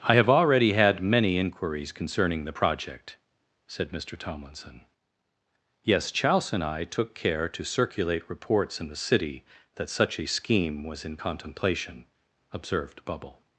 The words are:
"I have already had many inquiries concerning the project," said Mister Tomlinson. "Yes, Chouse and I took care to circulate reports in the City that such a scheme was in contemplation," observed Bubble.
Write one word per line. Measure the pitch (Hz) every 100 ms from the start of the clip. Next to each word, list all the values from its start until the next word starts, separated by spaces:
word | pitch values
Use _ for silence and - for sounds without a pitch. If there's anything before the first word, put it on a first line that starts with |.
"I | -
have | 120 113
already | 143 165 131 113
had | 101 104 92
many | 95 120 104 90
inquiries | 92 - 85 76 73
concerning | - 85 - 90 80 76
the |
project," | 76 90 76 - 67 - - _ _ _ _
said | _ - 73
Mister | 76 -
Tomlinson. | - 85 76 71 73 - 62 _ _ _ _ _ _ _ _ _ _
"Yes, | - 92 -
Chouse | - 135 180 -
and | 101
I | 78 78
took | 85 - 113
care | - 95 78 82
to | -
circulate | 85 - 120 - 85 85 -
reports | 85 - 107 92 -
in | 78
the | 76
City | - 117 80 67 _ - _ -
that | 82
such | - 104 -
a | 78
scheme | - - 110 82 73
was | 76 73
in | 82
contemplation," | 78 92 80 78 73 98 85 - 62 - _ _ _ _
observed | 87 - 90 71 -
Bubble. | - 78 64 - _